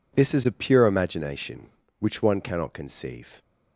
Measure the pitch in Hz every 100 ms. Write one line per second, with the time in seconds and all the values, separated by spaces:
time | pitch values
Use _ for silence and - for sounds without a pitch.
0 | _ - 135 147 123 - - 131 113 98
1 | 90 85 73 71 - 60 50 _ _ _
2 | 107 - 110 98 - 87 80 - 71 -
3 | 67 60 - - _ _ _